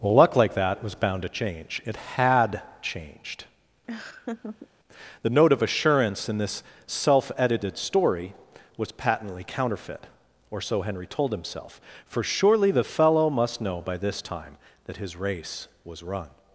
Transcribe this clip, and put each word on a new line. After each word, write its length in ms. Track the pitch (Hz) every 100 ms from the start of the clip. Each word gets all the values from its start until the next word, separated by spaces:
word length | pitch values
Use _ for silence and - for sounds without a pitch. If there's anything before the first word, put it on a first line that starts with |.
Well, 140 | 101
luck 200 | 117 170
like 200 | 131 107
that 280 | - 92 101
was 140 | 110 -
bound 280 | 104 95
to 60 | 90
change. 520 | - 110 82 80 -
It 140 | 117 104
had 640 | - - 127 127 110 - - -
changed. 600 | - - 76 - - - - _ _ _ - 226 - - - 226 214 220 - _ _ - - -
The 60 | 117
note 220 | 131 160
of 100 | 139
assurance 680 | 110 - 156 143 113 98 -
in 80 | 107
this 260 | 104 - - - -
self 440 | - - 139 - -
edited 400 | 127 117 98 -
story 560 | - 196 165 87 87 - - - - -
was 160 | 110
patently 500 | - 127 113 107 92 92
counterfeit, 600 | - 123 101 - 76 - _ _ _ _
or 120 | 104
so 220 | - 107
Henry 240 | 90 87 92
told 260 | - 139
himself, 480 | 101 - - - - - - _
for 160 | 123
surely 480 | - - 196 220 202
the 120 | 143 110
fellow 440 | - 160 160 156
must 300 | 135 120 -
know 220 | 107 87
by 160 | 87 90
this 240 | 101 92
time 360 | - 85 73 73 _ _ -
that 120 | -
his 200 | 98 87
race 500 | 98 90 80 - - _
was 180 | 87 80
run. 280 | 85 95 76 - _